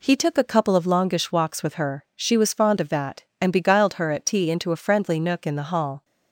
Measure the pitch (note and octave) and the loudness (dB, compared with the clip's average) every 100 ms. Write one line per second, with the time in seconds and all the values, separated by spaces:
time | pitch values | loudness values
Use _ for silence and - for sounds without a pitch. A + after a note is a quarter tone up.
0 | - C4+ E4+ - B3+ A3 G#3+ F#3 F3 F3+ | 2 2 2 0 2 0 2 0 2 0
1 | F#3 F3 - E3+ D#3+ - D#3 - D3 C#3 | 0 -2 -2 -2 -2 -4 -8 -4 -4 -4
2 | _ - - A3+ G#3+ - G#3+ G#3 D3+ D3+ | _ -10 0 2 2 2 2 2 0 -2
3 | C#3 - _ _ F#3 F#3 F3+ G3 G3+ - | -2 -8 _ _ 0 2 4 4 2 0
4 | D#3+ D3 - G#3 E3 E3+ F3+ E3 - G#3 | -4 -2 -2 -2 0 -2 -2 -4 0 0
5 | F#3+ D#3+ E3+ F3 D#3+ D3 C#3+ F3 D3 C#3 | 0 -2 -2 -4 -4 -6 -4 -4 -4 -8
6 | _ _ _ | _ _ _